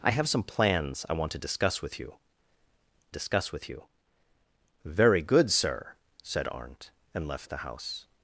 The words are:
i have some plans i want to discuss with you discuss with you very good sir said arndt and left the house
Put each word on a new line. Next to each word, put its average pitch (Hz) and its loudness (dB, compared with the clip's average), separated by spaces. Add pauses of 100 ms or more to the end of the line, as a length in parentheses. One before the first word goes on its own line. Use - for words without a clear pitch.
i 120 4
have 147 0
some 117 0
plans 85 2
i - 0
want 80 -2
to - -8
discuss - -2
with - -8
you - -12 (920)
discuss - -2
with - -10
you - -12 (1000)
very 92 6
good 120 6
sir - -2 (280)
said - -4
arndt 62 -14 (240)
and 78 -4
left 67 -8
the 71 -10
house - -10 (180)